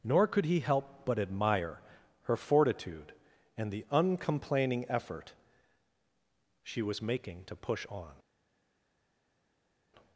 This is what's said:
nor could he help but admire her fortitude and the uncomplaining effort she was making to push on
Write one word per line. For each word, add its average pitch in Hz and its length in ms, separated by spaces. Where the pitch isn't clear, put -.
nor 160 240
could 202 180
he 165 160
help 139 440
but 117 140
admire 98 640
her - 120
fortitude 107 760
and 107 140
the 104 200
uncomplaining 143 960
effort 101 440
she - 180
was 104 200
making 107 440
to - 100
push - 340
on 87 240